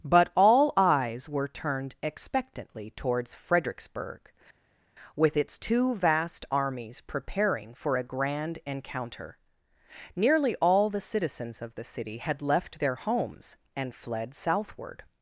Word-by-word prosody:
But 175 +4 +6
all 240 +10 +7
eyes 135 -8 +3
were 140 -2 -3
turned 135 -2 -5
expectantly 155 - -4
towards 125 0 -2
Fredericksburg, 175 -1 -2 0.9
with 155 0 +3
its 145 - +2
two 245 +2 +1
vast 170 -3 +2
armies 130 -4 -2
preparing 140 - -2
for 135 +2 -2
a 125 - -1
grand 145 +6 -3
encounter. 130 -3 -8 0.8
Nearly 260 - +3
all 190 +5 +5
the 205 -1 -4
citizens 145 - -1
of 115 0 -10
the 115 - -9
city 115 -3 -3
had 145 +4 -4
left 145 +2 0
their 140 -3 +1
homes 225 - -2 0.2
and 130 -3 -5
fled 115 +2 -7
southward. 215 - -2
145 Hz, 125 wpm, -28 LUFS, 125-190 Hz, 0.9 s, all